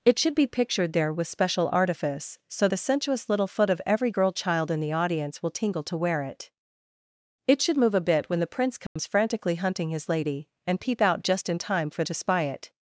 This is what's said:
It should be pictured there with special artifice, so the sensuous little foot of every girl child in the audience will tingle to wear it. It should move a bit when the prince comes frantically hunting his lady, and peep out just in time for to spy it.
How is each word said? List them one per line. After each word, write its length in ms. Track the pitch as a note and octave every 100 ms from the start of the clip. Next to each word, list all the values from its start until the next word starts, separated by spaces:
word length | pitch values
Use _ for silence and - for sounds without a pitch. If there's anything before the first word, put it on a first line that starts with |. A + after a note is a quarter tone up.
It 140 | - A#3+
should 160 | D#4+
be 140 | D4 C#4
pictured 460 | - A#3+ - F3
there 200 | E3 D#3
with 140 | D#3+ E3+
special 420 | - F#3 - E3+
artifice, 680 | F3+ F#3 E3 D3+ C#3 - - _
so 200 | - G3
the 60 | F#3+
sensuous 540 | - C#4 C#4+ B3+ -
little 160 | G#3 G3
foot 240 | - G#3
of 100 | E3+ -
every 240 | G#3+ B3
girl 240 | G3 F#3+
child 400 | - F#3+ E3 D#3
in 80 | D#3
the 140 | D3+
audience 480 | D#3+ F3 D#3+ D3 -
will 80 | E3+
tingle 340 | - G#3+ D#3+
to 140 | D3 E3
wear 240 | F3 D#3+
it. 280 | C#3 - - _ _ _ _ _ _ _ _ _ -
It 120 | C#4
should 160 | - C#4+
move 180 | A#3
a 140 | G3 E3+
bit 220 | D#3 -
when 100 | E3+
the 80 | E3+
prince 300 | - B3+ -
comes 280 | - - -
frantically 500 | G3+ A3 A3+ F3+ E3+
hunting 340 | F#3+ F#3+ D#3+
his 180 | D#3+ -
lady, 400 | E3 D3+ C#3+ D#3 _ -
and 140 | F3+
peep 220 | - A#3+
out 200 | G3+ E3+
just 280 | - F#3 -
in 80 | F3
time 320 | - F#3+ D3+
for 160 | -
to 100 | D#3
spy 280 | E3 - F#3
it. 280 | D3 C3 - _ _